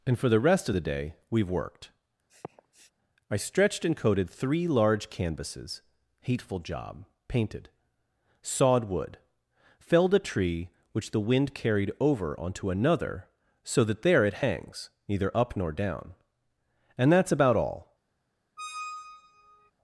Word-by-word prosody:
And 125 -3 +2
for 130 - +1
the 110 -1 +6
rest 185 - +4
of 115 - 0
the 90 - 0
day 75 0 -6
we've 110 -5 0
worked. 90 - -6 1.4
I 105 - -1
stretched 200 - +1
and 165 -4 +1
coated 100 -7 +1
three 155 +6 -2
large 110 -6 +2
canvases, 80 -6 -7 0.4
hateful 115 -6 -4
job! 85 - -11 0.2
painted, 115 -4 -3 0.7
sawed 125 -3 +3
wood, 95 -5 -6 0.6
felled 175 +3 +4
a 200 - +7
tree 90 - -3 0.2
which 110 -1 -5
the 110 - -1
wind 130 +5 +1
carried 105 -5 0
over 135 - +1
onto 90 +3 -6
another 100 - 0 0.4
so - - +3
that 110 -2 -4
there 175 -9 +6
it 100 -4 0
hangs - - -4 0.2
neither 100 0 -2
up 120 -1 +1
nor 90 -6 -3
down, 100 +3 -6 0.8
and 125 +4 +5
that's 185 +1 +5
about - - +5
all. - - -3
110 Hz, 135 wpm, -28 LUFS, 95-135 Hz, 1.4 s, a